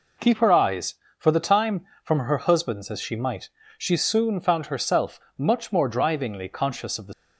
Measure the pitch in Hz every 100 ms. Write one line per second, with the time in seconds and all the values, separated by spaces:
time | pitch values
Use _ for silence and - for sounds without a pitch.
0 | _ _ 240 226 220 170 110 95 - -
1 | _ _ 160 160 - 202 220 202 - _
2 | - 156 120 143 - 170 - 104 101 107
3 | - 113 127 101 - _ - _ - 175
4 | - 220 226 196 - 165 147 131 - 175
5 | 101 - _ - 147 247 - 185 135 113
6 | 151 156 127 101 92 - 139 - 110 -
7 | 98 80 _